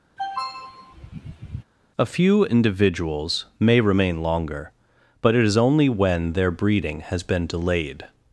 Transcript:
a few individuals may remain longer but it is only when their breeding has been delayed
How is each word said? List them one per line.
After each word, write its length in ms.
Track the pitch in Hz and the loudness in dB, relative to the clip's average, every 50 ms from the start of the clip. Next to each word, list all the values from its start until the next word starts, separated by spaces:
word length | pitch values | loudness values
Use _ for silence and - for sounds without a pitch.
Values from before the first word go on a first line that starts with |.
| _ _ _ - 784 784 784 1047 1077 1077 - 1047 1017 1077 1077 1077 1077 1077 1077 - - - - - - - - - - - - - - _ _ _ _ _ _ | _ _ _ -10 -10 -8 -8 -8 -8 -10 -12 -14 -18 -18 -20 -20 -20 -20 -20 -20 -20 -18 -18 -16 -16 -16 -18 -18 -16 -14 -12 -14 -14 _ _ _ _ _ _
a 80 | - 123 | -4 -4
few 400 | - - - 175 190 202 208 196 | -2 0 2 2 4 4 4 2
individuals 1000 | - 117 117 113 110 95 92 104 98 85 82 85 80 76 73 76 85 - - - _ _ | 2 2 2 2 2 2 4 2 2 2 0 -4 -4 -4 -4 -4 -6 -6 -8 -8 _ _
may 220 | _ 104 113 117 123 | _ 2 4 4 4
remain 420 | 113 101 95 98 98 92 85 80 | 4 4 2 2 2 0 0 -2
longer 520 | 80 82 82 82 82 73 73 71 73 - _ _ _ _ _ _ _ _ _ _ | -2 -2 -2 -2 -2 -4 -6 -10 -12 -14 _ _ _ _ _ _ _ _ _ _
but 140 | - 117 113 | 0 2 4
it 80 | 123 113 | 4 2
is 120 | 104 98 | 4 4
only 340 | 113 117 131 147 156 147 135 | 4 4 4 4 4 2 2
when 440 | 123 98 98 92 87 85 85 85 82 | 2 2 2 2 2 0 -2 -2 0
their 160 | 95 92 92 | 0 0 0
breeding 520 | 85 - 101 104 104 101 76 78 76 78 | 0 0 0 0 2 0 0 -4 -8 -10
has 200 | - - 92 87 | -8 -6 -6 -6
been 240 | - - 98 87 85 | -2 -2 -2 -2 -2
delayed 640 | 82 - 85 85 90 90 85 80 69 67 - - - _ _ _ _ | -4 -4 -4 -2 0 0 -2 -2 -6 -10 -14 -18 -20 _ _ _ _